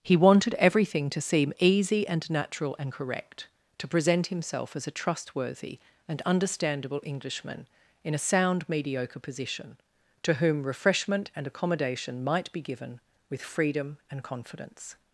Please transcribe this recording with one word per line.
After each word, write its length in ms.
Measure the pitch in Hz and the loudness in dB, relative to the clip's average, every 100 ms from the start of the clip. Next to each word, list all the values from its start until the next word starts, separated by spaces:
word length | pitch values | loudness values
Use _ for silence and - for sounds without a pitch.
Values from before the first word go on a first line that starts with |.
He 140 | - 175 | 6 8
wanted 380 | 185 196 233 | 10 8 6
everything 540 | - 180 220 196 156 143 | 4 4 6 2 0 -2
to 100 | 160 | -4
seem 320 | - 160 143 - | 2 2 2 4
easy 480 | 180 196 190 214 202 | 4 6 2 0 0
and 200 | 165 - | -4 -2
natural 460 | 156 143 - 147 - | -4 -4 -6 -6 -4
and 120 | 139 | -8
correct, 580 | - 131 120 - - - _ _ - | -6 -6 -6 -8 -20 -20 _ _ -14
to 100 | 156 | -2
present 400 | 170 156 175 170 | 2 4 2 0
himself 480 | 180 - 131 120 - | -4 -6 -6 -6 -8
as 120 | - | -8
a 40 | |
trustworthy 880 | - - 165 - 139 120 - - - _ _ - | -4 -4 -4 -6 -6 -6 -8 -12 -14 _ _ -10
and 140 | 151 | -4
understandable 800 | - 180 190 - 160 143 131 143 | 0 2 0 -2 -2 -2 -6 -8
Englishman 640 | - 139 131 - 135 123 135 _ _ _ | -8 -10 -8 -10 -10 -12 -16 _ _ _
in 120 | 156 | -4
a 120 | 151 - | -4 2
sound 420 | 190 185 180 156 | 2 4 0 0
mediocre 500 | 156 143 131 123 123 | -4 -2 -4 -4 -8
position, 560 | - 131 127 - - - _ _ _ _ | -12 -8 -8 -8 -12 -20 _ _ _ _
to 140 | - 139 | 0 2
whom 280 | 165 147 | 4 2
refreshment 680 | 135 131 196 185 - 196 - - | -2 2 2 2 0 -4 -4 -8
and 100 | 139 | -8
accommodation 760 | - 175 165 135 127 - 123 | -4 -2 0 0 -4 -8 -4
might 280 | 131 175 - | -2 -2 -2
be 100 | 175 | -10
given 400 | 135 127 127 120 _ _ _ | -8 -10 -10 -14 _ _ _
with 140 | 135 | -12
freedom 560 | - - 151 147 139 147 _ | -6 0 0 0 -6 -12 _
and 140 | 139 | -12
confidence. 720 | - 123 117 - - - - - _ | -8 -10 -10 -14 -14 -14 -18 -20 _